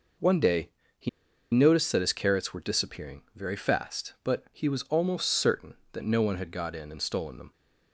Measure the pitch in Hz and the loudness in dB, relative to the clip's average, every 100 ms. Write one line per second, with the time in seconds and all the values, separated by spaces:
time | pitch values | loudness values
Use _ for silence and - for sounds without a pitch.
0 | _ _ 170 185 104 85 82 _ _ _ | _ _ 2 4 4 2 -2 _ _ _
1 | - _ _ _ _ 120 147 165 - 98 | -10 _ _ _ _ 6 6 6 2 0
2 | 90 - 101 98 - 90 92 104 101 - | 0 0 2 0 -2 -8 -4 -4 -4 -8
3 | 73 69 _ 101 98 98 - 87 69 - | -12 -12 _ -10 -6 -4 -2 -2 -2 -10
4 | - - - 123 - - 147 135 - 156 | -12 -8 -4 -4 -4 -4 -2 -2 0 0
5 | 185 180 - - 123 - 78 - _ - | 0 -2 -2 2 2 0 -6 -20 _ -6
6 | 85 113 107 90 87 87 82 80 76 78 | 0 2 2 0 -4 -4 -4 -6 -10 -8
7 | - 95 80 64 - _ _ _ _ | -4 -4 -4 -10 -16 _ _ _ _